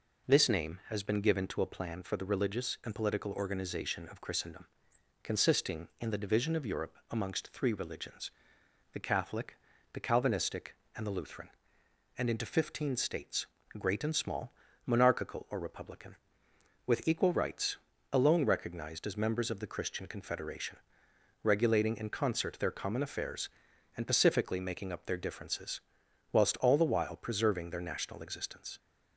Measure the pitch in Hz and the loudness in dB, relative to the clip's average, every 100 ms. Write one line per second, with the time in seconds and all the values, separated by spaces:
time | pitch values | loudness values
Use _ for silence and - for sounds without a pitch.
0 | _ _ - 143 - 98 78 90 - 107 | _ _ 4 6 6 2 0 -8 -4 -4
1 | 98 104 104 95 95 - 95 - 90 85 | 0 4 4 4 0 -2 -2 -2 -6 -6
2 | 90 98 95 98 98 101 - - 117 104 | -4 -4 0 0 0 -2 -4 -6 -6 -2
3 | 107 101 104 95 98 95 92 87 80 - | 0 0 -2 -4 -2 -2 -2 -4 -4 -6
4 | 85 - - - 85 80 - _ _ _ | -10 -10 -6 -6 -6 -12 -18 _ _ _
5 | _ _ - 107 - 147 - 80 85 _ | _ _ -4 2 4 2 0 -6 -8 _
6 | 113 104 101 110 139 165 131 78 80 - | -2 -2 2 2 2 -2 0 -2 -4 -8
7 | _ 117 95 - - - 131 101 85 80 | _ -2 -2 -4 -10 -2 -2 0 -6 -8
8 | - - - _ _ _ _ _ _ - | -10 -10 -14 _ _ _ _ _ _ -12
9 | - 98 92 110 - - _ _ _ - | 0 0 0 -6 -6 -14 _ _ _ -10
10 | - 120 127 98 - 92 - - _ - | 2 4 4 2 0 -4 -10 -18 _ -6
11 | 107 95 76 - - _ _ _ _ _ | -2 -2 -4 -12 -16 _ _ _ _ _
12 | _ - 120 110 113 - 156 - 147 127 | _ -2 -2 0 2 0 0 -2 -2 -2
13 | - - - - - _ _ 107 95 101 | -2 -4 -4 -6 -6 _ _ -2 -2 0
14 | 151 156 - 73 127 _ _ _ - 120 | 0 -2 -2 -4 -6 _ _ _ 0 6
15 | 127 123 - - - 101 85 - 85 90 | 6 6 -4 -8 -6 -6 -6 -8 -12 -12
16 | - 101 _ _ _ _ _ _ - 117 | -16 -18 _ _ _ _ _ _ 0 2
17 | - 165 180 156 71 - - - _ _ | 2 2 2 4 0 -2 -6 -6 _ _
18 | _ 127 139 170 117 92 98 82 78 80 | _ 4 6 6 4 2 0 -8 -8 -8
19 | 104 104 110 113 113 101 104 - - - | -6 -2 0 0 -2 -4 -4 -4 -4 -6
20 | 95 101 - 85 78 76 - - _ _ | -8 -10 -6 -6 -4 -6 -8 -10 _ _
21 | _ _ _ _ 110 104 113 110 107 117 | _ _ _ _ 2 4 4 4 2 -2
22 | 107 - 135 110 107 - 95 - 101 117 | -6 -2 0 0 -4 -2 -2 -2 -2 -2
23 | 139 - 71 - - _ _ _ _ - | -2 -2 -4 -6 -10 _ _ _ _ -6
24 | 117 - 175 127 - 92 92 90 95 87 | 0 4 6 4 0 -2 -2 -4 -6 -6
25 | - 90 90 - 80 - - - _ _ | -4 -2 -2 -6 -8 -8 -6 -10 _ _
26 | _ _ _ 113 104 - 123 147 160 92 | _ _ _ 4 4 4 4 6 4 4
27 | 80 85 - 104 110 90 85 87 87 80 | 0 -4 -4 2 2 2 -4 -4 -4 -6
28 | - 85 85 87 - - - - _ _ | -6 -8 -10 -8 -8 -10 -14 -14 _ _
29 | _ | _